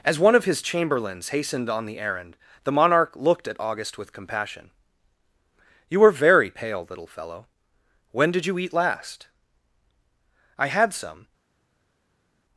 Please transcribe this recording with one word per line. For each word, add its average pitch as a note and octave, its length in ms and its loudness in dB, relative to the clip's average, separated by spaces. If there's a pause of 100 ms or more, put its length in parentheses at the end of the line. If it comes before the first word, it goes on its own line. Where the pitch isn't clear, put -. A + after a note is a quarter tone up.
As D#3 140 0
one G#3 180 6
of A#3 100 4
his F3+ 160 -2
chamberlains B2 680 -4
hastened C#3 400 -6
on A2+ 160 -4
the G#2+ 140 -12
errand, F#2 360 -8 (280)
the C3+ 80 -2
monarch E3 440 4
looked D#3 320 0
at A2 120 -8
August A2 400 -8
with G2+ 140 -12
compassion. G2+ 580 -10 (1160)
"You G3 140 4
are G#3+ 80 10
very D3+ 380 6
pale, G2 400 -8
little F2 180 -14
fellow: E2+ 380 -14 (640)
when D3 200 2
did F3 160 -2
you F#3 100 -4
eat F3+ 160 -6
last?" - 540 -2 (1300)
"I C#3 120 0
had G3+ 220 2
some E2 360 -14 (1300)